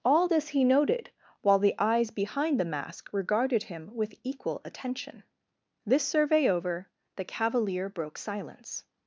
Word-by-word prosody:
All 315 Hz, +8 st, +5 dB
this 315 Hz, -3 st, +1 dB
he 275 Hz, -2 st, +2 dB
noted, 290 Hz, -, +3 dB, 0.3 s
while 200 Hz, -1 st, +6 dB
the 200 Hz, 0 st, +3 dB
eyes 225 Hz, +1 st, +3 dB
behind 280 Hz, +9 st, 0 dB
the 180 Hz, -, +2 dB
mask 150 Hz, -4 st, -6 dB
regarded 215 Hz, +4 st, +1 dB
him 170 Hz, -2 st, -10 dB
with 215 Hz, -3 st, -3 dB
equal 265 Hz, +1 st, -4 dB
attention. 255 Hz, 0 st, -7 dB, 0.6 s
This 265 Hz, +7 st, +4 dB
survey 300 Hz, 0 st, +4 dB
over, 175 Hz, 0 st, -1 dB, 0.3 s
the 190 Hz, -, -5 dB
cavalier 210 Hz, -4 st, -1 dB
broke 165 Hz, -6 st, -7 dB
silence. 205 Hz, -1 st, -7 dB
225 Hz, 145 wpm, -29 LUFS, 195-275 Hz, 0.6 s, while